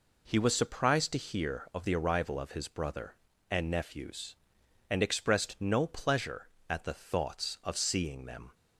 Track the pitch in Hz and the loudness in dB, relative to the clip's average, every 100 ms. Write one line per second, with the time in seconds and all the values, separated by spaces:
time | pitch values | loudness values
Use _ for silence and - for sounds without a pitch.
0 | _ _ - 110 117 - - - 127 151 | _ _ 0 4 4 2 0 2 4 4
1 | - 139 - 101 76 65 - 90 92 87 | 2 -4 -2 -2 -2 -4 -6 -4 2 2
2 | 82 87 82 69 69 80 73 - 76 - | 4 2 2 -2 -4 -6 -8 -4 -4 -4
3 | - - _ _ _ 90 82 85 - 73 | -12 -14 _ _ _ -2 0 -2 -2 -10
4 | 65 - - - _ _ _ _ _ 95 | -10 -10 -14 -16 _ _ _ _ _ 0
5 | 101 - - 104 - - 98 110 165 - | 2 0 4 2 2 -4 2 2 2 0
6 | - 139 - 60 - _ - 82 - 76 | 2 2 0 -8 -12 _ -6 -4 -4 -8
7 | - 92 69 - - - 92 - - 95 | -2 0 0 -4 -8 -6 -6 -2 0 0
8 | 80 67 64 60 58 _ _ | 0 -4 -10 -12 -14 _ _